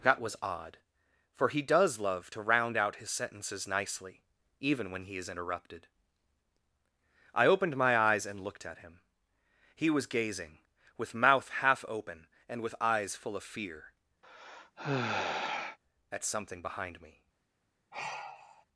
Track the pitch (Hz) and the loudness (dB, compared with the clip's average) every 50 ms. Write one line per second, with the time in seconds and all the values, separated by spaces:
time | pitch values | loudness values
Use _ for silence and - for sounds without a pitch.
0 | - 127 135 - 117 107 - - - 98 90 82 80 82 - _ _ _ _ _ | 6 4 4 4 0 -6 -4 -4 -4 -4 -4 -6 -8 -14 -16 _ _ _ _ _
1 | _ _ _ _ _ _ _ - 135 120 135 147 143 131 151 170 196 175 120 107 | _ _ _ _ _ _ _ 2 2 2 2 0 2 6 6 6 6 6 2 0
2 | 104 98 92 90 87 - - 110 101 107 113 120 117 117 113 110 104 104 - - | 0 0 0 -2 -4 -8 -10 -4 4 4 4 6 4 2 2 2 2 2 0 -4
3 | 113 - - - 123 - - 104 - - 104 95 90 98 95 98 101 - - - | -8 -8 -4 -4 -4 -6 -8 -12 -10 -8 -8 -8 -4 0 0 0 0 -2 -8 -10
4 | 95 92 92 _ _ _ _ _ _ _ _ _ 135 139 147 127 107 92 92 92 | -12 -14 -16 _ _ _ _ _ _ _ _ _ -2 -2 0 0 -2 -6 -6 -8
5 | 92 98 101 92 90 95 92 87 87 87 87 85 _ - 87 82 - _ _ _ | -8 -8 -10 -8 -8 -8 -8 -8 -6 -6 -6 -6 _ -16 -20 -20 -20 _ _ _
6 | _ _ _ _ _ _ _ _ _ _ _ _ _ _ _ _ _ _ _ _ | _ _ _ _ _ _ _ _ _ _ _ _ _ _ _ _ _ _ _ _
7 | _ _ _ _ _ _ - - 120 143 190 190 190 170 139 135 127 127 123 113 | _ _ _ _ _ _ 2 4 6 6 6 6 2 -2 0 2 4 4 6 6
8 | 110 107 107 104 92 101 101 101 95 101 - - - 90 80 - - 85 85 90 | 6 6 4 2 0 -6 -8 -8 -8 -8 -8 -8 -14 -14 -12 -14 -18 -20 -20 _
9 | _ _ _ _ _ _ _ _ _ _ _ _ _ _ _ - 151 165 156 143 | _ _ _ _ _ _ _ _ _ _ _ _ _ _ _ 0 0 2 2 2
10 | 120 - - 117 113 110 101 90 85 78 78 - _ _ _ _ _ - _ - | 0 0 0 0 0 0 -4 -8 -10 -12 -16 -20 _ _ _ _ _ -20 _ -8
11 | 113 - - 113 123 135 139 127 - - - - 139 135 135 - - - 113 110 | -8 -6 0 4 6 6 6 6 2 -4 -6 2 4 4 4 4 0 -6 -6 -6
12 | - 87 85 80 80 _ _ _ _ - 123 117 110 113 - - 110 113 113 107 | -6 -8 -14 -14 -18 _ _ _ _ -10 -8 -6 -6 -6 -4 0 2 2 2 2
13 | 101 95 - - - 120 104 95 - - - 117 107 90 80 76 - - _ _ | 0 -4 -8 -8 -8 -8 -8 -8 -10 -10 -10 -8 -8 -8 -10 -14 -18 -20 _ _
14 | _ _ _ _ _ - - - - - - - - _ _ - - 143 139 127 | _ _ _ _ _ -20 -20 -20 -20 -20 -20 -20 -20 _ _ -10 -4 -2 -2 -2
15 | 123 117 107 - - - - - - - - - - - - _ _ _ _ _ | -2 -2 -2 -2 -2 -4 -4 -4 -4 -4 -6 -6 -8 -10 -14 _ _ _ _ _
16 | _ _ - 101 - - - 107 101 - 92 90 85 92 - 101 95 90 82 82 | _ _ -8 -6 -4 -4 -4 -4 -6 -8 -12 -10 -10 -10 -8 -6 -8 -8 -10 -14
17 | 80 78 80 _ _ _ _ _ _ _ _ _ _ _ _ _ _ _ - - | -20 -20 -20 _ _ _ _ _ _ _ _ _ _ _ _ _ _ _ -12 -10
18 | - - - - - - - - - - - - _ _ _ | -8 -8 -8 -10 -12 -14 -16 -18 -20 -20 -20 -20 _ _ _